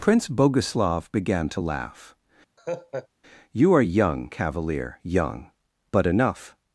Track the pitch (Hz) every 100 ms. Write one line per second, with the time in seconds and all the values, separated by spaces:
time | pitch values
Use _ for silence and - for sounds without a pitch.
0 | - 226 - 127 139 131 - 120 95 82
1 | - 107 92 92 78 - 85 71 58 -
2 | - _ _ _ _ _ 175 170 - 131
3 | - _ - - _ 110 175 165 101 92
4 | 95 65 64 - 82 82 80 73 62 -
5 | 85 90 71 57 - _ _ _ _ 104
6 | 87 92 123 - - _ _